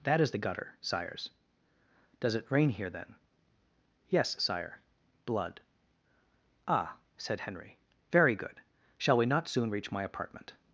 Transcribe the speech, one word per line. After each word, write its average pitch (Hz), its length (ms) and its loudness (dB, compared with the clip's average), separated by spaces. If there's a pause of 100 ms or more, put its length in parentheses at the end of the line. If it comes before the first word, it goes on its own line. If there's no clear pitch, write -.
"That 160 180 4
is 143 100 4
the - 80 -4
gutter, 104 460 -4
sires." - 500 -6 (880)
"Does 113 160 0
it 110 160 -4
rain 143 200 4
here, 95 180 -6
then?" 90 260 -12 (920)
"Yes, - 340 0
sire, 87 380 -6 (440)
blood." 101 360 -4 (1040)
"Ah!" 95 300 0 (200)
said - 240 -4
Henry, - 380 -12 (320)
"very 156 240 6
good. - 260 -10 (360)
Shall 131 200 4
we 120 80 6
not 143 220 0
soon 117 240 0
reach 104 200 -4
my 98 120 -2
apartment?" - 520 -10 (180)